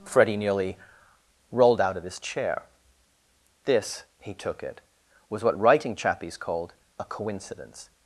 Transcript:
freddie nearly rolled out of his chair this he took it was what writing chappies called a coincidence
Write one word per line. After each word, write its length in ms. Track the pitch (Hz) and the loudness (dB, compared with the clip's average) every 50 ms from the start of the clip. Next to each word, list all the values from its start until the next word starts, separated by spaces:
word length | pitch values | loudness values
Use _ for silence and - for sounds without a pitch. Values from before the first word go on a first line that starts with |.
| - | -14
freddie 320 | - - 131 117 113 104 | 4 6 6 6 6 4
nearly 400 | 104 104 101 98 98 95 95 - - - - - - - _ _ _ _ _ _ _ _ _ | -2 0 0 0 0 -2 -4 -6 -10 -16 -20 -20 -20 -20 _ _ _ _ _ _ _ _ _
rolled 300 | - 120 127 120 117 101 | 2 6 6 6 6 4
out 160 | 95 95 95 | 2 0 0
of 60 | 90 85 | -4 -8
his 160 | 90 - - | -10 -12 -10
chair 440 | - - - 147 123 92 65 - - _ _ _ _ _ _ _ _ _ _ _ _ _ _ _ _ _ _ _ _ | -12 -8 -6 -4 -2 -2 -4 -4 -8 _ _ _ _ _ _ _ _ _ _ _ _ _ _ _ _ _ _ _ _
this 380 | - 131 107 95 - - - - _ _ _ | 2 2 2 2 -2 -12 -12 -14 _ _ _
he 140 | - 107 95 | -14 -14 -12
took 300 | - - 98 80 - - | -8 -6 -8 -6 -6 -10
it 180 | 67 - - _ _ _ _ _ _ _ _ _ _ | -12 -12 -14 _ _ _ _ _ _ _ _ _ _
was 140 | 107 107 - | -8 0 2
what 160 | - - 92 | 0 2 6
writing 360 | 104 117 143 151 - 127 104 | 6 6 6 6 2 -6 -8
chappies 420 | - - 104 87 - 85 85 - | -2 -2 -2 -2 -2 -8 -12 -12
called 360 | - - - 85 85 85 90 _ _ _ _ _ - | -10 -8 -6 -6 -6 -6 -10 _ _ _ _ _ -12
a 40 | - | -12
coincidence 880 | - - - 104 110 101 92 - - - - 67 55 57 - - _ _ _ _ | -10 -8 -8 -8 -8 -8 -8 -10 -14 -14 -14 -14 -18 -18 -20 -20 _ _ _ _